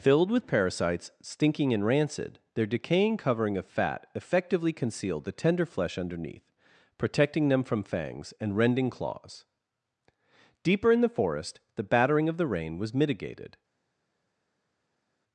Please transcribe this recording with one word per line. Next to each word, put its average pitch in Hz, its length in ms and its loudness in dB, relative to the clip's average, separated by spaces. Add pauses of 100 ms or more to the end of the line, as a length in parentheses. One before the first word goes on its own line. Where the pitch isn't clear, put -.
Filled 156 300 6
with 240 160 0
parasites, 90 640 0 (100)
stinking 151 540 0
and 101 100 0
rancid, 139 540 -2 (160)
their 113 100 0
decaying 180 520 0
covering 110 380 0
of 90 120 -4
fat 82 480 -4
effectively 170 580 -2
concealed 95 520 -4
the 98 60 -6
tender 175 320 0
flesh 90 320 -4
underneath, 85 560 -8 (460)
protecting 147 520 2
them 131 120 4
from 113 220 -2
fangs 73 560 -6
and 104 180 -2
rending 123 320 2
claws. - 560 -10 (1200)
Deeper 202 280 2
in 233 100 4
the 233 140 0
forest 80 440 -2 (160)
the 113 80 -6
battering 139 440 2
of 165 100 -4
the 170 100 -2
rain 82 320 -2
was 110 160 -6
mitigated. 113 640 -4 (1800)